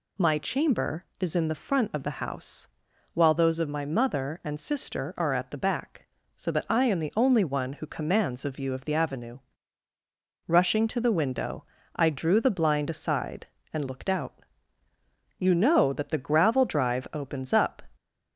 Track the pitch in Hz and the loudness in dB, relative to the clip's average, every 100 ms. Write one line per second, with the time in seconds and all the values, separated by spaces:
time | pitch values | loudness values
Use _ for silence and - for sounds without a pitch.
0 | _ - 170 151 - 269 320 160 135 156 | _ -2 0 0 -2 0 0 0 -2 -6
1 | _ _ 175 170 160 156 - 277 226 147 | _ _ -2 0 0 -4 -2 0 0 -4
2 | 143 135 - - - - - _ _ _ | -6 -6 -8 -8 -10 -14 -16 _ _ _
3 | _ - 160 156 165 165 151 147 143 175 | _ 2 4 6 2 2 -2 -2 -2 0
4 | 254 143 135 160 151 151 - 294 - 139 | 0 0 -4 -6 -6 -6 -4 -4 -4 -6
5 | 139 - 160 131 127 139 196 156 - - | -6 -2 -2 -2 -4 -4 -2 -2 -8 -20
6 | _ _ _ - - 139 - 226 262 180 | _ _ _ -6 -2 -2 0 0 2 0
7 | 156 - 262 247 160 135 127 139 - - | -2 0 4 4 2 -2 -4 -6 -8 -6
8 | 156 202 160 123 143 131 135 127 143 151 | 0 0 0 -4 -6 -4 -4 -4 -2 -2
9 | 160 131 117 120 _ _ _ _ _ _ | -2 -4 -10 -14 _ _ _ _ _ _
10 | _ _ _ _ - 170 185 214 220 240 | _ _ _ _ 2 4 4 0 0 0
11 | 233 185 135 127 120 - _ _ _ - | 0 2 0 -2 -4 -6 _ _ _ 0
12 | 165 143 160 208 247 180 160 147 147 156 | 0 2 2 4 2 2 2 2 0 -4
13 | - 139 - - - _ _ 156 135 127 | -2 -2 -2 -8 -14 _ _ -6 -4 -4
14 | - 190 131 _ _ _ _ _ _ _ | -2 -2 -4 _ _ _ _ _ _ _
15 | _ _ _ _ 185 170 233 330 139 135 | _ _ _ _ 2 4 4 4 4 0
16 | 143 147 131 156 190 254 247 151 123 123 | -2 -4 2 4 4 2 2 2 0 -2
17 | 131 151 139 131 131 220 151 - - - | -4 -8 -6 -6 0 2 2 -4 -20 -20
18 | _ _ _ | _ _ _